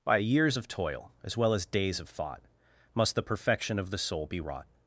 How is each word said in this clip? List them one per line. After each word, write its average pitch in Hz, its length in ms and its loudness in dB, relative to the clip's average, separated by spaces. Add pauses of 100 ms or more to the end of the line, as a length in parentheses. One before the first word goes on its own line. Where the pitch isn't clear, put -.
By 117 140 4
years 131 400 4
of 120 100 -4
toil, 76 460 -4 (100)
as - 140 -6
well 113 160 4
as 95 140 0
days 95 340 0
of 82 80 -12
thought, 73 320 -8 (540)
Must 110 200 4
the 110 80 2
perfection 110 560 0
of 95 120 -4
the 98 80 -4
soul 80 280 -4
be 87 140 -6
wrought. 71 300 -8 (180)